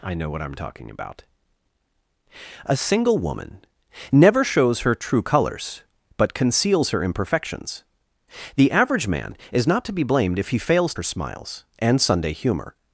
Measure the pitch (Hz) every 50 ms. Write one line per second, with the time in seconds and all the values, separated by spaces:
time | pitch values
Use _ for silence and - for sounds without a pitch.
0 | - 95 90 82 80 78 76 78 76 69 67 - 87 - - - 58 55 50 -
1 | - - - - _ _ _ _ _ _ _ _ _ _ _ _ _ _ _ _
2 | _ _ _ _ _ _ - - - - - - - - 135 131 - - 190 226
3 | 233 240 226 160 90 76 - 50 50 - - - _ _ _ _ _ _ _ -
4 | - - 131 139 160 202 214 262 269 - - 165 131 123 120 - - 127 117 -
5 | - - - 117 95 - - 147 107 64 - - - - - - _ _ _ _
6 | _ _ _ - 107 98 - - 135 123 117 - - 202 196 170 131 - - 92
7 | 85 95 87 - 98 - - 156 - - - - - - - - _ _ _ _
8 | _ _ _ _ _ _ - - - - - - 135 - - 185 247 - 277 208
9 | 117 101 82 69 53 50 - - - - - 123 113 117 175 240 - - 202 175
10 | 143 113 135 139 104 90 90 95 95 - - 110 - - 165 175 175 165 - -
11 | 85 - - 95 76 62 - - - - - - _ _ _ _ - 113 127 131
12 | - - 98 87 80 78 76 - - 127 101 71 53 - _ _ _ _